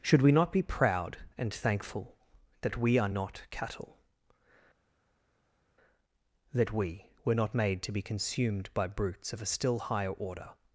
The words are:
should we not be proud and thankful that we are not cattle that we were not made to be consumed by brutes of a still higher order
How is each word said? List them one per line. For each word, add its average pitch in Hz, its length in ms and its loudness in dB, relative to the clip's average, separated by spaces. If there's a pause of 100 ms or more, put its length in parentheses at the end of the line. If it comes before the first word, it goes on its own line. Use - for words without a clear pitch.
should 147 200 6
we 139 100 8
not 165 200 4
be 190 100 2
proud 92 560 0 (200)
and 120 160 -2
thankful - 600 -2 (460)
that - 160 -2
we 120 200 4
are 104 120 2
not 98 420 -4
cattle - 480 -10 (2500)
that 120 180 2
we 98 400 -4 (140)
were 117 100 2
not 110 220 0
made 101 280 0
to - 100 -8
be 101 100 -2
consumed 107 720 -2
by 98 120 0
brutes 98 460 -4
of 117 80 -10
a 104 60 -8
still 120 320 -2
higher 101 340 -2
order 92 380 -8 (240)